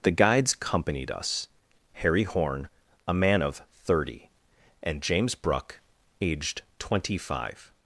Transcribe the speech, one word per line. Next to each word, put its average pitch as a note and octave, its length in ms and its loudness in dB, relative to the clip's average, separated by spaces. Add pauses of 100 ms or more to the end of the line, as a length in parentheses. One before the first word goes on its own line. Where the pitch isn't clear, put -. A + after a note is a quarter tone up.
The F#2+ 80 6
guides A2 420 4
accompanied D2 580 -2
us, - 360 -6 (460)
Harry F2+ 300 2
Horn, D2 460 -2 (380)
a F2 60 -2
man F#2+ 280 4
of C#2+ 200 -2 (240)
thirty, D2 440 0 (520)
and D2+ 200 -4
James G2+ 340 0
Bruck, - 440 -2 (400)
aged D#2 440 -4 (160)
twenty G2+ 380 -2
five. A#1+ 540 -8 (140)